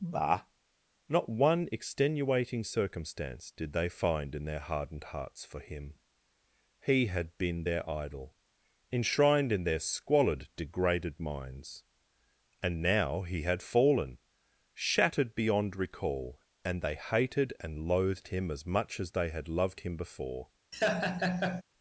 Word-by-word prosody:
Bah! 170 -2 +1 0.6
Not - - +2
one 155 +9 +4
extenuating 135 -5 +1
circumstance 80 - -4
did 80 -2 -7
they 85 +3 +1
find 80 -5 -1
in 75 0 -6
their 75 0 -4
hardened 75 0 -5
hearts - - -9
for - - -12
him. 75 -1 -12 0.8
He 130 -2 +5
had 85 -5 -4
been 85 -3 -2
their 85 -1 -1
idol, 70 -3 -7 0.6
enshrined 145 +2 +5
in 95 -5 +1
their 80 -3 +1
squalid, 140 - +3
degraded 85 0 -1
minds, 70 -3 -8 0.8
and 85 -2 -1
now 95 0 +3
he 90 -2 -4
had 90 +3 0
fallen, 120 - +4 0.6
shattered 125 -6 +3
beyond 105 -4 +1
recall, 70 -9 -4 0.2
and 90 -2 -3
they 75 - 0
hated 125 - +1
and 80 0 -7
loathed 95 +1 +1
him 95 -2 -3
as 75 +3 -8
much 100 +5 -1
as 95 -2 -5
they 85 -3 0
had 80 +1 -7
loved 90 +3 0
him 90 -1 -6
before. 65 -7 -8
90 Hz, 130 wpm, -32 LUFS, 75-110 Hz, 0.8 s, He